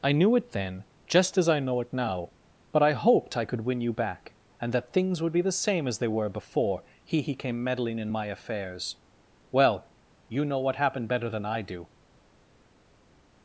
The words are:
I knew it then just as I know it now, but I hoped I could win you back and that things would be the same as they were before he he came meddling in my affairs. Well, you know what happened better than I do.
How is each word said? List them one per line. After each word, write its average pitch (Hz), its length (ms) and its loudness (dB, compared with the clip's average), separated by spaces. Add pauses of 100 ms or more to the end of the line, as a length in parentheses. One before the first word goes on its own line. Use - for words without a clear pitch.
I 143 100 2
knew 190 220 6
it 240 160 0
then 95 340 -6 (220)
just 185 320 2
as 170 100 4
I 151 100 4
know 127 220 0
it 120 100 -8
now, 101 420 -4 (380)
but 147 120 4
I 151 100 6
hoped 160 420 2
I 120 80 0
could 113 180 -4
win 123 200 -2
you 120 100 0
back 107 440 -6 (260)
and 120 120 -2
that 123 200 -2
things 185 280 2
would 165 120 -2
be 175 80 4
the 185 100 0
same 180 360 0
as 117 100 -2
they 120 100 0
were 110 220 0
before 101 540 -2 (200)
he 160 180 -2
he 135 140 -4
came 120 280 -6
meddling 123 340 -2
in 107 160 -4
my 107 160 -4
affairs. 98 680 -8 (540)
Well, 127 400 2 (360)
you 135 180 -2
know 143 140 -2
what 131 160 0
happened 131 340 -2
better 120 200 -2
than 107 160 -6
I 110 160 -4
do. 90 280 -10 (1600)